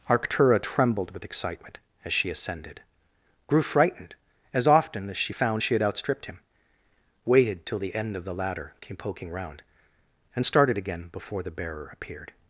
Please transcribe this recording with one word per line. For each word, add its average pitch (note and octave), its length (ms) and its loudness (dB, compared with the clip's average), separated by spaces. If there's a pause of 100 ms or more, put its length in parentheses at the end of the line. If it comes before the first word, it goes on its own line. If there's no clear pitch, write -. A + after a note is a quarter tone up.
Arctura A#2+ 520 4
trembled G#2+ 500 0
with F#2 140 -12
excitement - 540 -8 (240)
as F2 100 -4
she - 160 0
ascended, D#2+ 520 -8 (680)
grew D3+ 140 4
frightened C#3+ 540 0 (380)
as B2+ 140 2
often D3 420 4
as G2 80 -6
she - 160 -2
found A2 300 0
she - 140 0
had G#2+ 80 2
outstripped - 440 -2
him, F2+ 120 -14 (880)
waited A2+ 420 4
till G#2+ 120 -4
the F#2+ 160 -6
end G#2+ 220 -4
of F2 80 -8
the F2+ 100 -6
ladder F2+ 460 -6
came - 160 -12
poking F#2+ 340 -8
round, E2 320 -10 (720)
and B2 120 -2
started C#3 340 4
again F2 340 -8
before F#2+ 300 -8
the F2 80 -8
bearer E2 420 -8
appeared. - 400 -14 (180)